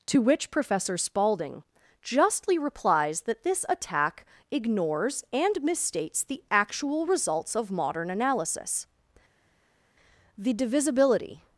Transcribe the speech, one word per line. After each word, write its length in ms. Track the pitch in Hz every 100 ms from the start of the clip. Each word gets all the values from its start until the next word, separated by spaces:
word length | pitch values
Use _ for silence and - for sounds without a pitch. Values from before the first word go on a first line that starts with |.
| -
To 140 | 277
which 300 | 226 320 -
Professor 460 | 311 262 196 - 180
Spaulding 640 | - 196 208 208 147 139 _ _ _ _
justly 560 | - 247 381 - - 349
replies 640 | 285 - 208 156 151 160
that 220 | - 226
this 220 | 349 370 -
attack 560 | - - 156 151 - - - _
ignores 760 | 285 226 208 165 151 226 - -
and 240 | 254 370 392
misstates 640 | 285 339 - 170 156 -
the 160 | - 269 _
actual 560 | 208 208 - 285 302
results 520 | 330 370 - 160 -
of 160 | 220 214
modern 380 | 185 143 156 170
analysis. 800 | 190 262 254 165 - - - - _ _ _ _ _ _ _ _ _ _ _ _ _ _ -
The 160 | 208
divisibility 880 | 220 254 285 285 247 277 208 - 147 _